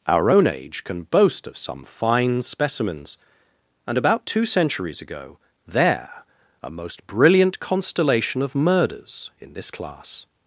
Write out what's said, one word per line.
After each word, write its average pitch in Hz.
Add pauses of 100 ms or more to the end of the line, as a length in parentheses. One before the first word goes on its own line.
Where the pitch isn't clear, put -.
Our 85
own 185
age 71
can 87
boast 185
of -
some 67
fine 123
specimens; 98 (680)
and, 117
about 139
two 226
centuries 139
ago, 71 (280)
there 104 (520)
a 69
most 85
brilliant 180
constellation 139
of 139
murders 143 (100)
in 73
this 90
class. - (220)